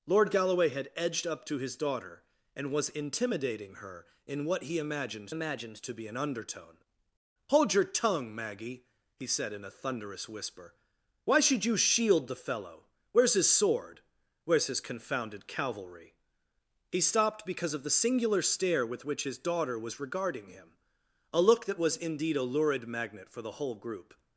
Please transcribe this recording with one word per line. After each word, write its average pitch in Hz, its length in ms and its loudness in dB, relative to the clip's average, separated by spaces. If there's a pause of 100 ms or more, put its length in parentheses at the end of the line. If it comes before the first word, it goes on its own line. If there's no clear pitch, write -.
Lord 202 240 6
Galloway 185 380 4
had 135 260 -4
edged 170 320 -2
up 156 180 -4
to 147 140 -2
his 127 160 -4
daughter, 113 480 -4 (320)
and 139 160 -6
was 143 180 0
intimidating 139 840 -4
her 92 300 -14 (200)
in 143 200 -4
what 175 180 -2
he 165 160 -2
imagined 135 500 -6
imagined 135 460 -6
to - 180 -10
be 110 140 -10
an 110 80 -10
undertone. 110 640 -6 (720)
"Hold 285 240 6
your 190 100 6
tongue, 147 500 0
Maggie," 113 520 -8 (340)
he 127 80 -8
said 113 240 -4
in 101 140 -10
a 95 40 -12
thunderous 104 580 -6
whisper. 95 460 -12 (520)
"Why 294 160 6
should 262 240 2
you 226 100 2
shield 180 520 4
the 127 80 -6
fellow? 95 500 -8 (260)
Where's 240 220 6
his 175 160 4
sword? 107 500 2 (460)
Where's 160 220 2
his 127 120 -4
confounded 113 680 -6
cavalry" 92 640 -8 (800)
He 185 100 0
stopped 214 440 2
because 175 280 -4
of 135 100 -6
the 147 60 -6
singular 226 520 2
stare 165 440 2
with 120 180 -6
which 139 200 -4
his 131 140 -4
daughter 160 400 -2
was 113 220 -6
regarding 139 480 -4
him, 90 300 -20 (560)
a 165 80 6
look 226 240 8
that 196 120 -2
was 165 200 4
indeed 160 400 0
a 127 60 2
lurid 135 440 2
magnet 110 400 -6
for 120 140 -12
the 107 180 -10
whole 131 160 -2
group. 104 380 -10 (240)